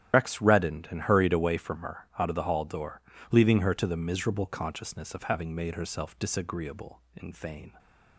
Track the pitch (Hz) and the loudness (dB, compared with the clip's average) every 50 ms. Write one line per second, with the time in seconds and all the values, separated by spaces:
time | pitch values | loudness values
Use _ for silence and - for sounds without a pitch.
0 | _ _ - 123 - - - - 107 104 107 101 87 78 80 82 - - - 82 | _ _ 4 4 4 4 -6 4 6 6 6 6 4 0 -4 -6 -10 -8 -8 -6
1 | - - 104 98 92 90 87 82 82 85 82 82 - - 85 82 85 - - - | 2 4 6 6 6 6 4 2 2 0 0 -2 -4 -8 -8 -8 -8 -10 -10 -10
2 | - _ _ - 87 82 82 85 82 90 85 78 78 78 - 80 76 76 - - | -16 _ _ -4 -4 -2 -2 -2 -2 0 -2 -2 -2 -4 -6 -8 -8 -8 -10 -16
3 | _ - - - - - - 120 117 110 113 104 92 98 87 - - 90 85 82 | _ -20 -20 -20 -6 4 6 6 8 8 6 4 4 2 0 0 0 -2 -2 -4
4 | 82 85 90 92 - 117 101 101 98 - - - - 80 78 - - - - - | -2 -4 -4 -2 -2 -2 -2 -2 -4 -6 -6 -6 -6 -6 -6 -8 -12 -10 -10 -10
5 | - - - - - - - 78 82 82 80 82 85 85 82 87 82 - - - | -10 -10 -10 -10 -4 -4 -2 -2 -2 -6 -4 -4 -4 -4 -4 -6 -6 -6 -6 -8
6 | 78 - - _ - - - 98 87 87 - 87 80 - - - - - - _ | -8 -8 -6 _ -4 -4 -4 -4 -4 -6 -6 -6 -6 -8 -10 -12 -14 -16 -16 _
7 | _ _ _ - - 87 - - - 80 78 76 82 - - - _ _ _ _ | _ _ _ -14 -14 -14 -12 -10 -10 -10 -10 -12 -14 -18 -20 -20 _ _ _ _
8 | _ _ _ | _ _ _